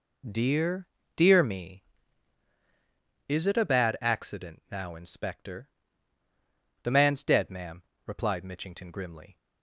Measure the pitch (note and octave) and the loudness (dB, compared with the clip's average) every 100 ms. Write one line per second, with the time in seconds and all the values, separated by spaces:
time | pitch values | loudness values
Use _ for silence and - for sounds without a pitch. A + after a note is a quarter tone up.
0 | _ _ A#2+ G2+ B2 D3 E3 F#3 F#3 _ | _ _ -6 -2 0 0 -2 -4 -10 _
1 | _ - F3 F#3+ C3 F#2+ E2+ F#2 _ _ | _ 4 8 8 6 -2 -8 -16 _ _
2 | _ _ _ _ _ _ _ _ _ _ | _ _ _ _ _ _ _ _ _ _
3 | _ _ - D3+ F3+ G3+ G#3 B2+ A#2 - | _ _ -4 0 0 0 2 2 2 0
4 | A#2 A2+ - G2 F2+ D#2 _ G2 F#2 E2 | -2 -2 -4 -10 -10 -14 _ -8 -8 -10
5 | F2 - G2 - - F#2 C#3 _ _ _ | -12 -6 -8 -8 -10 -12 -12 _ _ _
6 | _ _ _ _ _ _ _ _ B2+ C3+ | _ _ _ _ _ _ _ _ 0 4
7 | C#3+ C#3+ - B2 F#2 F#2 F2 F2 _ _ | 4 2 2 2 2 -8 -10 -12 _ _
8 | - G#2 A2 F#2 F#2 F2+ F#2 F2 F2 G2 | -12 -2 -2 -2 -6 -10 -12 -12 -10 -8
9 | F2+ D#2+ E2+ _ _ _ | -8 -10 -18 _ _ _